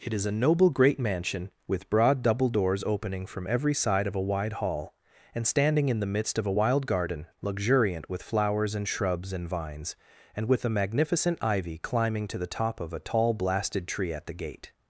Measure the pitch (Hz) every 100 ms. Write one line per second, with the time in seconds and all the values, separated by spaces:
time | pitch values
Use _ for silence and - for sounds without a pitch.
0 | - 107 101 107 131 170 185 139 135 -
1 | 117 92 87 92 90 _ - 95 - 107
2 | 120 143 120 117 127 113 92 95 101 104
3 | 98 95 98 - 90 123 147 143 113 98
4 | 101 98 98 98 107 110 98 78 76 _
5 | _ _ - - 117 - 143 151 143 113
6 | 101 101 110 - 101 98 110 139 135 95
7 | 87 78 76 _ 101 98 104 135 107 85
8 | - 92 - 107 104 104 107 107 104 -
9 | 98 87 95 92 85 87 78 73 80 -
10 | _ - - - 110 127 117 107 98 117
11 | 156 170 180 170 113 101 87 80 - 117
12 | 113 110 104 95 87 - 113 - 85 80
13 | - 113 117 110 92 95 - 98 87 -
14 | 90 78 - 82 80 65 - _